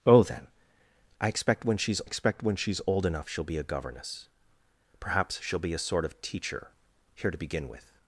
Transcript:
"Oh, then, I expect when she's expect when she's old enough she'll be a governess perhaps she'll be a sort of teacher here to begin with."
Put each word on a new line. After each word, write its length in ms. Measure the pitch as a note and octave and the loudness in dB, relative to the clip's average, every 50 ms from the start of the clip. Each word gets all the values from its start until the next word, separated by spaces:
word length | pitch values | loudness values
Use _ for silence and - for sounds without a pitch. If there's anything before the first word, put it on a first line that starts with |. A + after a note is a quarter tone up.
| _ | _
"Oh, 180 | - A#2+ B2 G#2 | 10 10 10 10
then, 240 | - A#1+ - - - _ _ _ _ _ _ _ _ _ _ _ _ _ _ | 6 -2 -10 -12 -18 _ _ _ _ _ _ _ _ _ _ _ _ _ _
I 80 | G2+ | -4
expect 380 | A2 - - - - A2+ - - | -2 -2 0 2 2 2 2 2
when 120 | A2+ G#2+ | 0 2
she's 240 | G2 - - G#2 - - | 2 0 -2 -2 -2 -4
expect 400 | - - - - A2+ G2+ - A#2+ | -8 -10 0 0 0 0 2 -2
when 120 | A2 G2+ | -2 0
she's 260 | - - A2 F#2+ - - | 0 -2 -2 -2 -2 0
old 180 | - F#2+ G2 F#2 | 0 0 2 2
enough 240 | F2+ D#2+ D#2 D2 - | 0 -2 -2 -6 -8
she'll 140 | - - D#2 | -8 -8 -6
be 120 | D2+ E2 | -4 -4
a 60 | D2+ C#2+ | -6 -4
governess 640 | - D2+ C#2 C2+ B1+ B1 C2 - - - - - _ _ _ _ _ _ _ _ _ _ _ _ _ _ _ | -4 -6 -6 -6 -8 -12 -10 -12 -12 -14 -14 -16 _ _ _ _ _ _ _ _ _ _ _ _ _ _ _
perhaps 400 | - F#2+ F2 F#2+ F2+ - - - | -8 -2 0 0 0 -2 -6 -10
she'll 180 | - - - E2+ | -6 -6 -4 -2
be 140 | F2 E2+ E2 | -2 -2 -4
a 60 | D#2 | -4
sort 260 | - - G2 E2+ D#2+ | -4 -2 -2 -2 -2
of 160 | D2+ - _ | -2 -8 _
teacher 480 | - - - - - - - - - - _ _ _ _ _ _ _ _ _ | -12 -10 -8 -8 -8 -8 -8 -10 -12 -14 _ _ _ _ _ _ _ _ _
here 160 | - - G2+ | -4 -4 -4
to 60 | E2 | -4
begin 320 | D#2 - D2 E2+ D#2+ C#2+ B1 | -4 -8 -6 -6 -6 -6 -8
with." 240 | A1+ - - - _ _ _ | -12 -16 -20 -20 _ _ _